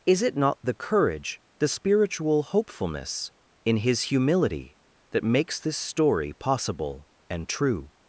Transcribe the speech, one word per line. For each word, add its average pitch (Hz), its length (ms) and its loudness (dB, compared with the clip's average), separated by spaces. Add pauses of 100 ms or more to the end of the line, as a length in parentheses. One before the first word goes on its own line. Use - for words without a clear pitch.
Is 185 160 4
it - 120 0
not 139 280 2
the 120 100 0
courage 110 680 0 (160)
the 151 100 0
spiritual 180 720 2
hopefulness 85 920 -4 (340)
in 113 120 2
his 117 260 0
humility 131 720 0 (340)
that 113 120 -2
makes 123 360 0
this 156 160 -4
story 92 560 0
possible 76 800 -4 (200)
and 82 200 -6
true? 98 420 -2 (160)